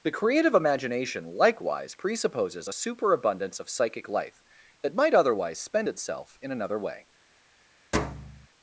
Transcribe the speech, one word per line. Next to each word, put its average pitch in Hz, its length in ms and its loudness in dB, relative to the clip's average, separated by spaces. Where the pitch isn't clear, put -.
The 156 80 0
creative 269 440 4
imagination 127 800 0
likewise 82 580 2
presupposes 120 720 -2
a 98 60 -6
superabundance 113 880 0
of - 100 -12
psychic 113 380 -2
life - 360 -4
that 143 120 -2
might 285 200 4
otherwise 104 440 4
spend 208 300 -2
itself 73 540 -8
in 135 100 -10
another 107 260 -4
way. 92 280 -6